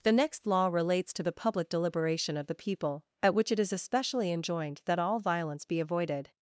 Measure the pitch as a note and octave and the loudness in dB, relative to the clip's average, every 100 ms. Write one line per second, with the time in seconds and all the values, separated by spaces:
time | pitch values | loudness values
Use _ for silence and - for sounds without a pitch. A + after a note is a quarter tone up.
0 | A3 A#3 D#4 - G#3 F#3 F#3 E3+ F#3+ F3+ | 6 4 4 0 0 2 2 2 2 0
1 | F#3 - E3+ - A3+ F#3 E3 E3+ E3+ E3 | 0 -4 -4 -2 -2 -2 -2 0 0 0
2 | D#3+ D#3+ - D3+ D3 D#3+ - F#3+ D3+ C#3+ | 0 0 -2 -4 -4 -6 -4 -2 -2 -4
3 | _ _ G3 G3 G#3+ G#3+ G3 F#3 - B3 | _ _ 2 4 2 0 0 -4 -2 -2
4 | C4 B3+ F#3 E3+ E3 E3+ D3+ C#3+ - F3 | 0 -2 0 -2 -2 -4 -4 -6 -2 0
5 | F3 A3+ G3+ E3+ D#3+ D3 - E3 D#3+ F3 | 0 0 0 -2 -2 -6 -4 -2 0 -2
6 | E3 C#3+ C#3 _ _ | 0 -4 -6 _ _